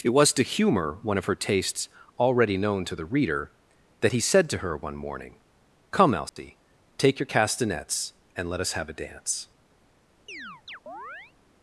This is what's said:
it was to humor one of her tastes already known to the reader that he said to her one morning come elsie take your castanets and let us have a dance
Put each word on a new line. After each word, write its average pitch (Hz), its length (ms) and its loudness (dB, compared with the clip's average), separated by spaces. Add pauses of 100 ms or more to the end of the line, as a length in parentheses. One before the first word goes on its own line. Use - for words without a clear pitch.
it 127 60 2
was 143 240 6
to 135 100 2
humor 101 600 0
one 104 140 0
of 92 80 -2
her 98 100 0
tastes - 520 -2 (300)
already 120 400 4
known 98 280 0
to 92 100 -8
the 80 100 -8
reader 82 460 -2 (500)
that 110 100 4
he 123 80 0
said 180 300 4
to - 100 -2
her 85 160 -4
one 71 200 -8
morning 69 440 -10 (520)
come 170 240 6
elsie - 420 -8 (400)
take 135 220 4
your 147 80 -2
castanets - 880 0 (220)
and 87 140 -4
let 87 120 -4
us 90 120 -4
have 78 160 -6
a 78 40 -14
dance - 560 -10 (2250)